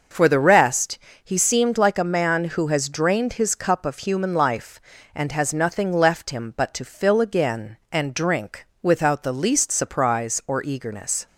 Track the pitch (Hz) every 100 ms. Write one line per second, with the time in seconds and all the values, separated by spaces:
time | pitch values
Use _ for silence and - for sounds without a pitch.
0 | _ - 160 139 151 196 127 - - -
1 | - - - 185 - 240 240 226 202 196
2 | 175 175 170 165 170 - 156 147 139 147
3 | 160 208 240 - 214 - - 180 151 -
4 | - 190 190 175 139 113 - - _ -
5 | - - 147 151 143 156 165 - 196 175
6 | 165 170 - 127 113 117 131 - 131 -
7 | 196 214 226 185 139 113 107 110 _ 160
8 | 143 127 170 151 104 - - _ 180 165
9 | 151 143 135 127 196 285 - - 127 -
10 | 127 117 117 - - 135 147 135 117 104
11 | 92 - -